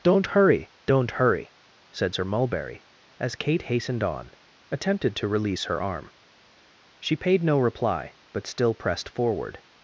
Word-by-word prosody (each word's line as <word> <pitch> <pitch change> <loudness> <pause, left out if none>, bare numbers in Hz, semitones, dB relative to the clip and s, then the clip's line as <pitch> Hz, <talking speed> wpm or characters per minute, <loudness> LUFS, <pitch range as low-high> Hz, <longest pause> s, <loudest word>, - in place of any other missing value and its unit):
'Don't 190 +2 +6
hurry, 200 -1 +5
don't 130 -4 +4
hurry,' - - +2 0.4
said - - -2
Sir 90 - 0
Mulberry, 110 +7 -2 0.3
as 120 -1 -3
Kate 160 +4 0
hastened 120 -1 -2
on, 100 - -3 0.4
attempted 190 - 0
to 105 - -1
release 105 -3 -1
her - - -2
arm. - - -6 0.9
She 155 - 0
paid 185 +2 +2
no 150 -4 +4
reply, 120 -2 -1 0.2
but - - -6
still 120 -3 +1
pressed - - -3
forward. 120 -3 -2
125 Hz, 145 wpm, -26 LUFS, 115-165 Hz, 0.9 s, Don't